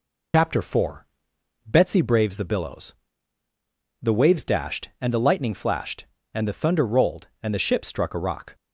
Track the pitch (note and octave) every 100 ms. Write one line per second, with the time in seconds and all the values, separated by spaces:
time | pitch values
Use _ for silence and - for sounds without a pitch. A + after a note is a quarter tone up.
0 | _ _ _ D#3+ D#3+ A2+ - A#2+ E2 D2+
1 | _ _ _ _ _ _ - D#3 F3+ F#3+
2 | A#2+ A#2 G#2+ F#2+ F2 G2+ D#2 - - _
3 | _ _ _ _ _ _ _ _ _ _
4 | A#2 G#2 D3+ F3 - F#2+ D2 - - _
5 | B2 A#2 B2+ F#3+ B2 G#2 A#2 E2 - -
6 | - _ _ A2 G#2+ - D#3 F3 A2+ A#2+
7 | G2+ E2+ - _ A2 G#2 - A#3+ - -
8 | E2+ F2 F2+ D2+ - - _